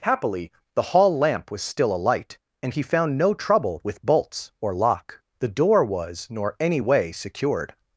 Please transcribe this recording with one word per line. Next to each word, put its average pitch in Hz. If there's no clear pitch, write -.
Happily 104
the 123
hall 190
lamp 135
was 104
still 110
alight, 113
and 127
he 151
found 156
no 196
trouble 117
with -
bolts -
or 101
lock: 98
the 123
door 170
was 87
nor 104
any 165
way 107
secured. 98